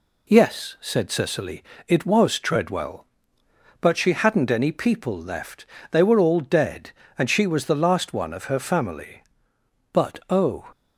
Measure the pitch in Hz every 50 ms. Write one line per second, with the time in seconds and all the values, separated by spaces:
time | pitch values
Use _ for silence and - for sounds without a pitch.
0 | _ _ _ _ _ _ 202 233 196 - - - - - - _ - - - 135
1 | 95 - - - 101 - - - 98 90 85 82 _ - - - - - 170 160
2 | - 170 208 226 208 151 - - - - - 110 90 - 98 85 73 67 - -
3 | _ _ _ _ _ _ _ _ _ _ _ _ _ _ _ _ - 175 170 -
4 | - 185 160 - - 220 - 190 131 110 123 113 127 151 160 - - 240 220 -
5 | - 127 101 85 80 92 87 78 - - - - - _ - - - - - 160
6 | 180 208 233 214 180 160 170 175 139 - 175 160 135 90 82 80 - - _ _
7 | _ _ _ - 139 123 - - 208 185 160 147 - - 156 143 160 175 185 170
8 | - - - 110 87 80 80 98 - - 135 131 - - 185 170 127 95 80 73
9 | 78 - - - _ _ _ _ _ _ _ _ _ _ _ _ _ _ - 175
10 | 139 - - - _ - 185 190 185 139 95 76 - - - _ _ _ _